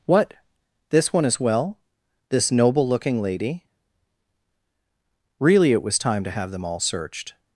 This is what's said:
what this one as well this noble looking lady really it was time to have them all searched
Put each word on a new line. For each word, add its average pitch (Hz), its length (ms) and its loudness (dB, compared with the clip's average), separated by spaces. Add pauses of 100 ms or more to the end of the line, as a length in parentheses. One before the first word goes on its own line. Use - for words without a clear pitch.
what 185 280 2 (560)
this 156 240 2
one 165 120 2
as 120 140 -2
well 127 400 -2 (500)
this 127 220 0
noble 127 360 4
looking 123 340 -2
lady 101 440 -6 (1700)
really 170 320 4
it 110 100 2
was 104 160 -4
time 107 260 -2
to 92 80 -8
have 95 200 -6
them 92 140 -8
all 85 140 -6
searched - 540 -8 (220)